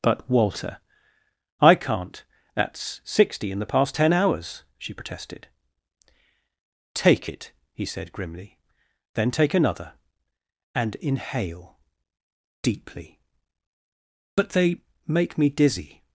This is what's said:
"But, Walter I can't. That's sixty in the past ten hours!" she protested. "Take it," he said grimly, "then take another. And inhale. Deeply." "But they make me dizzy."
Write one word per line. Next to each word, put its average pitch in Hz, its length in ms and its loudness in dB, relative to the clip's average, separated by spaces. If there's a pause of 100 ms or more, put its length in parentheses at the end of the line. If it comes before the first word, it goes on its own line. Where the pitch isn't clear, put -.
"But, - 260 0
Walter 107 520 0 (800)
I 165 140 10
can't. 95 480 -6 (320)
That's - 480 -4
sixty - 480 0
in 98 80 -4
the 104 80 -4
past 135 280 0
ten 156 200 4
hours!" 175 500 -2 (140)
she - 160 -12
protested. - 540 -12 (1500)
"Take - 360 2
it," - 240 -12 (220)
he 95 140 -6
said 85 240 -10
grimly, 90 480 -10 (560)
"then 117 160 2
take 151 240 0
another. 101 380 0 (840)
And 113 220 -2
inhale. 104 800 -4 (840)
Deeply." - 560 -6 (1200)
"But 202 140 0
they 180 260 2 (320)
make 170 300 -2
me 151 100 4
dizzy." 127 540 0 (120)